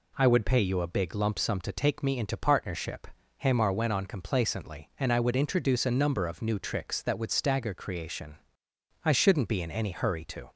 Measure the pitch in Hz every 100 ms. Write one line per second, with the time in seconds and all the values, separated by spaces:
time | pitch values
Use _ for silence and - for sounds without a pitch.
0 | _ - 131 120 - 127 95 92 85 104
1 | 92 101 104 104 - 95 - - 143 -
2 | 135 131 110 - - 143 - 82 - -
3 | - - _ _ 135 123 107 98 113 101
4 | 95 101 - 131 113 98 - 76 - _
5 | 131 120 120 127 147 185 135 123 123 123
6 | 143 123 85 - 113 107 - 98 - -
7 | - 104 113 - 143 135 113 90 - 90
8 | 80 - 76 76 _ _ _ _ _ _
9 | 160 139 - 156 110 101 82 90 107 -
10 | 117 82 78 - 60